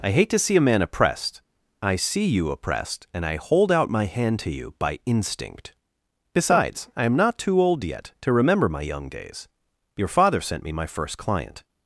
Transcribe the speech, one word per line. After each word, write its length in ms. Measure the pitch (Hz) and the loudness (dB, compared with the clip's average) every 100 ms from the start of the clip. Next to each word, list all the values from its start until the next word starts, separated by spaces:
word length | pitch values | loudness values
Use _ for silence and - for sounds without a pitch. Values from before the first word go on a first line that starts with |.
"I 80 | 98 | 2
hate 200 | 110 220 | 2 4
to 80 | 214 | 2
see 160 | - | 4
a 60 | 190 | 4
man 200 | 139 107 | 6 4
oppressed. 600 | 87 - 82 - - - _ _ _ _ | 2 2 2 2 -10 -10 _ _ _ _
I 120 | 101 | -4
see 300 | 95 - 196 | -2 -2 -2
you 240 | 208 101 78 | 0 0 0
oppressed, 560 | 67 - 60 - - - | -4 -4 -4 -6 -12 -10
and 120 | 87 | -6
I 100 | 82 | -4
hold 340 | 80 - 170 202 | -6 0 2 4
out 200 | 165 147 | 2 2
my 160 | 110 | 0
hand 340 | 104 123 113 113 | -2 0 0 0
to 100 | 92 | -4
you 220 | 69 60 - | -6 -10 -6
by 220 | 76 78 | -4 -4
instinct. 680 | - 113 98 - 57 50 - _ _ _ _ _ _ | 0 0 0 -8 -10 -14 -20 _ _ _ _ _ _
Besides, 540 | 175 - 175 73 - - | -2 2 2 2 -6 -12
I 80 | - | -4
am 140 | 117 127 | 0 2
not 200 | 220 - | 0 0
too 240 | - 185 | 0 2
old 220 | 180 170 | 2 0
yet, 300 | 82 - - _ | -4 -8 -12 _
to 120 | - | 2
remember 360 | 120 135 202 107 | 4 4 4 2
my 140 | 76 | 0
young 260 | 76 71 69 | -4 -6 -8
days. 400 | 64 50 - - _ _ _ _ - | -12 -14 -16 -18 _ _ _ _ -6
Your 120 | 95 | 0
father 340 | - 190 113 | 4 4 2
sent 220 | - 82 | -2 -8
me 80 | - | -6
my 140 | 80 80 | -6 -6
first 300 | - 76 - | -6 -6 -6
client. 460 | - 95 55 - _ _ | -2 -2 -4 -14 _ _